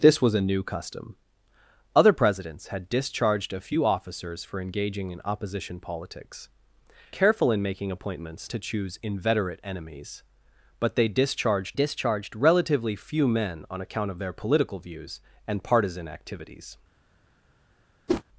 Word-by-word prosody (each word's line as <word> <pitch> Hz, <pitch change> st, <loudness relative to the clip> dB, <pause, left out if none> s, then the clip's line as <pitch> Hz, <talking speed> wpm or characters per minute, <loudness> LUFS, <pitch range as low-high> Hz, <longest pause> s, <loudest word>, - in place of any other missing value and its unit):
This 155 Hz, 0 st, +10 dB
was 120 Hz, -4 st, +4 dB
a 105 Hz, -, +3 dB
new 95 Hz, 0 st, +1 dB
custom. -, -, -8 dB, 0.8 s
Other -, -, +11 dB
Presidents 95 Hz, -4 st, 0 dB
had 95 Hz, -2 st, -7 dB
discharged 115 Hz, -6 st, +1 dB
a 95 Hz, -, -5 dB
few -, -, 0 dB
officers 85 Hz, 0 st, -2 dB
for 100 Hz, -, -7 dB
engaging 100 Hz, 0 st, -4 dB
in 90 Hz, -, -11 dB
opposition 100 Hz, -3 st, -5 dB
politics. 85 Hz, -1 st, -11 dB, 0.6 s
Careful 200 Hz, -, +5 dB
in 105 Hz, -3 st, +2 dB
making 100 Hz, 0 st, -3 dB
appointments 90 Hz, -3 st, -8 dB
to 115 Hz, -, -4 dB
choose 100 Hz, -3 st, -5 dB
inveterate 105 Hz, -2 st, 0 dB
enemies; 80 Hz, -7 st, -10 dB, 0.6 s
but -, -, 0 dB
they 115 Hz, -2 st, +4 dB
discharged 115 Hz, -6 st, +1 dB
discharged 130 Hz, -9 st, -1 dB
relatively 145 Hz, -, +4 dB
few 150 Hz, +4 st, 0 dB
men 105 Hz, -9 st, -1 dB
on 95 Hz, 0 st, -6 dB
account 105 Hz, +1 st, -4 dB
of 95 Hz, -, -7 dB
their 95 Hz, 0 st, -5 dB
political -, -, +1 dB
views 80 Hz, -4 st, -12 dB, 0.3 s
and 100 Hz, -3 st, -3 dB
partisan 90 Hz, -8 st, +2 dB
activities. -, -, -13 dB
100 Hz, 135 wpm, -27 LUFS, 90-115 Hz, 0.8 s, Other